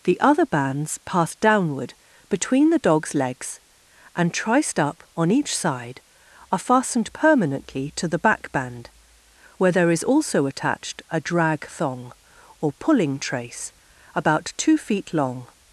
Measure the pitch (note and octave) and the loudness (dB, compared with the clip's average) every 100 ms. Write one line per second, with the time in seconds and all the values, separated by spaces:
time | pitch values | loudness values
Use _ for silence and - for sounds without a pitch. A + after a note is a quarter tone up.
0 | - F3+ B3+ D4+ E4 D3+ C3+ C#3 D3+ - | 0 4 4 4 2 0 0 -2 -6 -8
1 | - F#3 E3 - A3 G#3+ E3+ C#3 A#2+ - | -2 0 0 2 2 4 2 -4 -8 -12
2 | _ _ _ F#3+ - C4 D#4 E4 F#3+ D#3 | _ _ _ -4 0 4 4 4 4 2
3 | - D3 B2+ B2+ - - _ _ _ _ | 0 -2 -2 -6 -12 -14 _ _ _ _
4 | - - F3 - - B3+ D#4 - D3 - | -10 -2 -2 0 0 0 2 -2 -2 -4
5 | - - E3 C4 C#4+ - F3+ B2+ A#2+ B2+ | -14 -2 2 2 0 -4 -4 -4 -10 -16
6 | _ _ _ - - F#3 - B3+ B3 A#3+ | _ _ _ -20 -6 -6 2 2 2 -4
7 | G#3 - D#4 D4+ D#3+ C#3 - C3+ C#3 - | -4 0 4 4 2 -4 -6 -8 -8 -6
8 | E3+ E3 A3 - - D3 B2+ A#2+ - _ | -4 0 0 0 -4 -6 -6 -12 -18 _
9 | _ _ _ _ - _ F#3 F3+ E3+ E3 | _ _ _ _ -20 _ 2 4 4 2
10 | - C#4+ - F#3 C#3 - D3 - - - | 2 2 2 0 0 -2 -4 -4 -8 -16
11 | - E3 - F3 D#3+ D3+ - - D#3 B2+ | -6 -6 -2 0 0 -2 -6 -6 -6 -6
12 | B2 - _ - - - D#3 - - C#4+ | -14 -20 _ -20 -20 -6 -6 -2 2 2
13 | D3+ C#3 - C3 A#2+ - - _ _ _ | 2 -2 -6 -8 -8 -14 -16 _ _ _
14 | - - E3+ D#3 - - - D#4 - G3+ | -10 -2 0 0 -2 -2 0 0 0 -4
15 | - D#3+ C3 B2+ B2 _ _ | -2 -2 -2 -6 -14 _ _